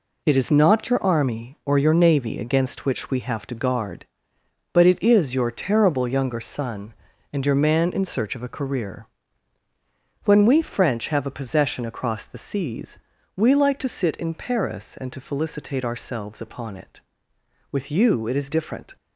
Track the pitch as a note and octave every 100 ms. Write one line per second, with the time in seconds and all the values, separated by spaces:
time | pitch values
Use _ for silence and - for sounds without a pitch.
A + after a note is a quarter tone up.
0 | _ _ - C3+ B2 D3 D#3 A3 - -
1 | F#3 D#3+ C3+ A2+ A#2+ - - C#3+ D3 E3
2 | E3+ D3+ A#2 G2+ A#2 C3+ C3 - C#3 -
3 | - B2+ A2 A2+ - A2+ B2+ B2+ G2+ -
4 | - _ _ _ _ _ _ F3 F3 F#3
5 | A3 A3+ C#3 B2+ A#2+ - - G#3+ G#3 C3+
6 | B2 C3+ C3 A#2 - - C3 G#2 G#2 -
7 | _ _ _ C#3+ C3+ C#3 D3+ D#3+ E3+ G3
8 | F#3+ - G#2+ A#2+ B2 - C3+ C3+ G2+ G#2
9 | A2 _ _ _ _ _ _ _ _ _
10 | _ _ - G#3 G#3 D4+ - - E3 A#2
11 | - D3 C3+ - C3 D#3 C#3+ - A#2 -
12 | B2 A2 - A#2+ - G3+ D3+ A2 - -
13 | _ _ _ - A#3 C#4 C#4+ C#4 C4 -
14 | E3+ - E3 E3 - B3 C#3+ G2+ - -
15 | B2+ C3 - C#3 D#3 - - C3+ B2 A#2
16 | - A#2 G#2 G#2 A2+ - A2+ F#2+ - -
17 | _ _ _ _ _ _ _ C#3 - D3+
18 | A#3+ B2+ A2 C3 C#3 D#3 - F#2+ - -
19 | _